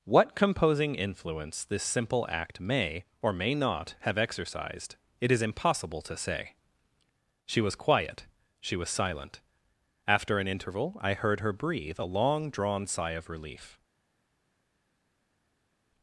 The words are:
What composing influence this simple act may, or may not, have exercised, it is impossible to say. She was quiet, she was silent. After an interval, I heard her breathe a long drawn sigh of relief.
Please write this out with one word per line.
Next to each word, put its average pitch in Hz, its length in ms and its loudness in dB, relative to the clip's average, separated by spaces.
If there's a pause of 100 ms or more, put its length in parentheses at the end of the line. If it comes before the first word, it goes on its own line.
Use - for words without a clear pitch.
What 131 280 6
composing 156 600 4
influence 78 680 -4
this 101 200 -2
simple 120 440 0
act 82 320 -4
may, 92 440 0 (180)
or 110 100 4
may 95 220 0
not, 120 460 0
have 104 180 0
exercised, - 800 -4 (240)
it 123 120 2
is 117 120 4
impossible 107 580 0
to - 160 -8
say. - 380 -6 (920)
She - 160 2
was 101 140 0
quiet, - 500 2 (340)
she - 160 -4
was 87 140 -2
silent. 80 520 -4 (680)
After 104 320 4
an 95 80 0
interval, 95 540 -4
I 98 120 2
heard 104 280 0
her 107 120 0
breathe 120 460 -4
a 85 60 -2
long 135 440 2
drawn 101 380 0
sigh 82 240 -2
of 82 180 -8
relief. 78 480 -12 (2250)